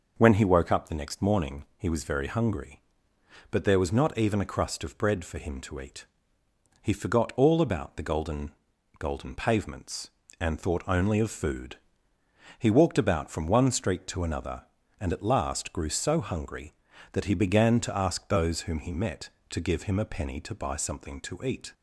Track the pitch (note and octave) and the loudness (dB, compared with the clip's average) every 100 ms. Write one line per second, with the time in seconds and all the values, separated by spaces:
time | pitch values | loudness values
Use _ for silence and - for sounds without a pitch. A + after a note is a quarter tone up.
0 | _ _ A2+ G2+ G2+ F2 E2 G2 - D#2+ | _ _ 8 8 8 6 6 0 0 -6
1 | D2 - G2 G#2 C#2+ C#2 - _ F2+ D#2+ | -6 -2 2 2 0 -8 -14 _ -4 -4
2 | - C#2+ C#2 A2+ A2+ D2 C2+ - _ _ | -4 -4 -2 -2 -2 -2 -10 -20 _ _
3 | _ _ _ - - G#2 G2+ F#2+ F2+ G#2+ | _ _ _ -20 -4 -2 2 4 4 2
4 | D#3 - G#2+ G#2 F#2+ - D#2+ - - - | 2 2 0 0 -2 -2 -2 -4 -10 -2
5 | G#2 G#2 E2 E2 D#2 C#2 - C#2+ C2 - | -2 -2 -6 -10 -8 -10 -10 -12 -12 -16
6 | - _ _ _ _ _ _ _ - G2+ | -20 _ _ _ _ _ _ _ -4 -2
7 | G2+ A#2 A2 - C#3+ E3 C#3+ E2+ C#2+ - | 0 0 0 4 4 4 0 -2 -4 -10
8 | D#2 D#2 D#2+ D2 D2 _ _ _ _ _ | -2 -2 -2 -6 -8 _ _ _ _ _
9 | C#2+ C#2+ C2+ - - A2 D2+ C2 - - | -6 -6 -8 -4 0 0 -2 -12 -12 -12
10 | - _ - _ E2 D#2 F#2+ E2+ - F2+ | -12 _ -20 _ -2 -2 -2 -2 0 2
11 | G2+ G#2+ A2 - D#2 B1+ C2 - _ _ | 2 2 0 -2 -4 -4 -10 -18 _ _
12 | _ _ _ _ - - A2 A2+ E3 - | _ _ _ _ -20 0 4 6 6 4
13 | G#2 D#2+ C#2+ - D#2+ A2+ C3 - G#2 F2+ | 2 0 -2 -6 2 4 4 2 -2 -2
14 | - - E2 C#2+ C2+ B1+ _ _ _ _ | -4 -4 -4 -4 -6 -12 _ _ _ _
15 | F#2 F#2 G#2 B2+ C#2+ C2+ - - D#2 - | -4 -2 0 0 0 -4 -6 -6 -4 -2
16 | - D#3+ G#2 F2+ C#2 B1+ - _ _ - | 0 -2 -2 -6 -6 -12 -14 _ _ -20
17 | - G2+ F#2+ F#2 G2+ G#2 A2+ A#2 - G2 | -6 -6 -2 0 4 4 4 4 0 -2
18 | F#2 - _ E2+ E2 E2 - D#2 F2 F2 | -2 -4 _ 0 0 -2 -4 -6 -6 -4
19 | G#2 D2+ - _ _ - F2 E2 - F#2+ | -6 -6 -16 _ _ -6 -2 -2 0 -2
20 | - - C#2+ C#2 - - C#2 C#2 - D2 | -2 -4 -6 -6 -10 -8 -6 -4 -6 -6
21 | - C#2 - - C3 G#2+ - _ | -10 -12 -12 -8 -6 -6 -10 _